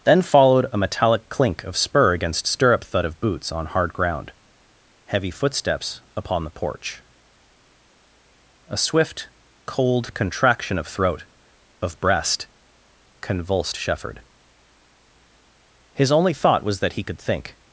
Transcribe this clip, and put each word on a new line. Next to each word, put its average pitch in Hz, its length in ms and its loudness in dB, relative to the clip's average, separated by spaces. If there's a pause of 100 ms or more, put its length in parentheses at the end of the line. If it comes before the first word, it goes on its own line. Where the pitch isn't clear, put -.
Then 160 180 6
followed 131 520 6
a 110 40 -2
metallic 110 520 0
clink 113 340 0
of 92 140 -8
spur 117 360 2
against 85 340 -2
stirrup 120 360 2
thud 87 220 -2
of 80 140 -6
boots 92 320 -4
on 80 160 -6
hard 87 260 -2
ground 82 380 -2 (800)
heavy 98 180 -2
footsteps - 720 -4 (160)
upon 85 300 -4
the 78 40 -10
porch. - 540 -10 (1700)
A - 80 -6
swift, - 500 -2 (380)
cold 123 480 0
contraction 104 640 0
of 78 80 -6
throat, 92 380 -2 (560)
of 85 180 -6
breast, - 480 0 (720)
convulsed 92 580 -2
Shefford. - 460 -6 (1700)
His 135 160 2
only 165 240 4
thought 139 280 2
was 101 180 -2
that 95 120 0
he 104 100 -6
could - 140 -8
think. - 400 -6 (160)